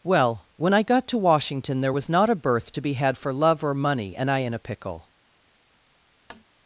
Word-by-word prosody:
Well, 130 Hz, -, +2 dB
when 180 Hz, +5 st, +1 dB
I 205 Hz, -, +6 dB
got 250 Hz, +4 st, +2 dB
to 245 Hz, -, 0 dB
Washington 145 Hz, -, +1 dB
there 135 Hz, 0 st, 0 dB
was 140 Hz, -1 st, -4 dB
not 190 Hz, +7 st, +4 dB
a 235 Hz, -, +3 dB
berth 125 Hz, -, -2 dB
to 150 Hz, -, -7 dB
be 145 Hz, -2 st, -2 dB
had 135 Hz, -1 st, 0 dB
for 140 Hz, -2 st, -5 dB
love 155 Hz, +2 st, +2 dB
or 145 Hz, -1 st, 0 dB
money, 140 Hz, -9 st, -2 dB
and 130 Hz, +3 st, -2 dB
I 135 Hz, -1 st, +1 dB
in 120 Hz, -3 st, -4 dB
a 115 Hz, -, -6 dB
pickle. 95 Hz, -5 st, -11 dB
140 Hz, 205 wpm, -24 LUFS, 130-165 Hz, -, I